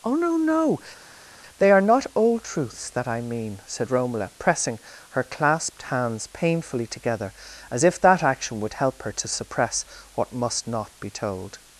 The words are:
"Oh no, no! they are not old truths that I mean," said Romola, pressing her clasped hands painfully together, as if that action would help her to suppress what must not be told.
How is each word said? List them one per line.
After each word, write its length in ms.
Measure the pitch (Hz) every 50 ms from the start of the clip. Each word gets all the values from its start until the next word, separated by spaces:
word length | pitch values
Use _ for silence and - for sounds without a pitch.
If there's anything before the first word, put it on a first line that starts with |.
| -
"Oh 120 | 226 262
no, 200 | 320 349 339 330
no! 440 | 330 320 311 311 320 320 294 185 - - - - - - - - - - - - - - - - -
they 120 | 196 196
are 100 | 202 196
not 260 | 196 208 233 269 - -
old 300 | - - 220 233 233 226
truths 480 | - - - 170 139 110 - - - -
that 160 | - 123 123
I 140 | 123 117 117
mean," 420 | 120 120 117 117 110 107 101 95 -
said 240 | - - - 120 107
Romola, 440 | 127 123 127 123 120 110 98 92 -
pressing 440 | - - 185 165 - - 135 117 107 - - - - - -
her 120 | - 131
clasped 600 | 127 - - - 156 147 156 165 - - - -
hands 440 | - - 135 127 123 117 113 110 -
painfully 640 | - - - 180 170 165 165 156 - - 120 117
together, 480 | - - - - 123 117 101 107 95 - - - - - - - -
as 140 | - 123
if 180 | 143 180 170 -
that 220 | - 185 185 175
action 380 | 165 139 131 - - - 120 107
would 140 | 107 107 -
help 280 | - 139 131 - -
her 100 | - 110
to 160 | - - -
suppress 580 | 113 - - 110 - - - 123 110 - - - - - - - - -
what 180 | - 120 -
must 360 | 110 123 120 117 - - -
not 240 | 117 117 110 104 - - -
be 100 | - 101
told. 480 | - - 117 104 95 92 92 98 - - - - -